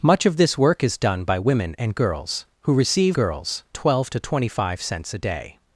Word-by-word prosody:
Much 175 +7 +5
of 185 -6 +3
this 170 -4 +4
work 145 +4 +4
is 130 - +1
done 95 -2 0
by 95 +1 0
women 95 -5 0
and 110 -3 -3
girls, - - -2
who 150 - +2
receive 185 +8 +3
girls 110 - -2
twelve 130 -4 0
to 120 - -4
twenty 125 -1 -2
five 90 -4 -3
cents - - -6
a - - -5
day. - - -7
130 Hz, 210 wpm, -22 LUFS, 100-155 Hz, -, Much